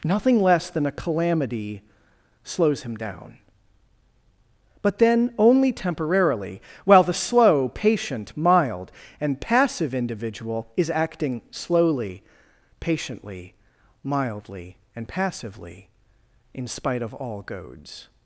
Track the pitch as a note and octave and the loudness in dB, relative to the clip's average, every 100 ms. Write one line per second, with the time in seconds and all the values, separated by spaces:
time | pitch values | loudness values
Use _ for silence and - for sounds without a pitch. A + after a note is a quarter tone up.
0 | D#3 G3 B3+ A#3 F#3 E3+ - D#3+ D3 - | 0 0 4 4 4 4 2 -2 -2 -2
1 | F3+ D#3+ E3+ E3 B2+ A#2 G#2 G#2 _ _ | -4 -2 0 0 -2 -4 -6 -10 _ _
2 | _ _ _ _ - - D#3+ C#3+ A#2+ A2 | _ _ _ _ -12 0 2 2 -6 -8
3 | A2 F2 - - _ _ _ _ _ _ | -8 -10 -16 -20 _ _ _ _ _ _
4 | _ _ _ _ _ _ _ _ G3+ - | _ _ _ _ _ _ _ _ -4 2
5 | A3+ A#3 A#3+ - A3 C4 C4+ B3+ F#3 E3 | 4 4 0 4 6 6 2 0 -6 -4
6 | D#3 F#3+ F3 A2 F#2+ F#2+ - - - G3 | 0 2 2 0 -6 -10 -16 -6 8 8
7 | E3+ F3 - A#3+ A3+ D3 B2+ - G#3+ A3+ | 8 -2 0 6 6 6 0 0 2 2
8 | - A#2+ G2+ - E3+ F3+ C3+ F2+ F#2 - | -2 -8 -8 -2 4 4 2 -4 -10 -16
9 | - - D3+ C3+ - A#3+ C#4 - D#3+ B2+ | -20 -6 -4 -2 0 2 2 0 -2 -2
10 | A#2+ A2 A2+ G#2+ A2+ A2+ A#2 - D#3+ D#3 | -4 -4 -6 -6 -6 -6 -4 -2 -2 0
11 | D#3+ - C#3+ A#2+ _ - - E3+ E3+ C#3 | -2 -4 -4 -4 _ -16 0 2 2 0
12 | G#2 F#2 _ _ _ _ _ _ - D#3 | -4 -10 _ _ _ _ _ _ -4 -4
13 | - A#2+ G#2 F#2+ F2+ _ _ _ _ _ | -6 -12 -12 -14 -14 _ _ _ _ _
14 | C3+ C#3+ B2+ G#2 - G2 F2 - _ - | -6 -4 -4 -6 -12 -14 -14 -20 _ -14
15 | A2+ F3+ F#3+ - A2 G2 F2+ F#2 - _ | -10 -4 -4 -6 -14 -14 -16 -18 -20 _
16 | _ _ _ _ _ C3+ B2 - C#3+ B2 | _ _ _ _ _ -12 -10 -6 -6 -4
17 | A#2 A#2+ B2+ G#2 - G2 E2+ D2 D2 - | -6 -8 -10 -10 -10 -12 -12 -18 -20 -20
18 | - _ | -20 _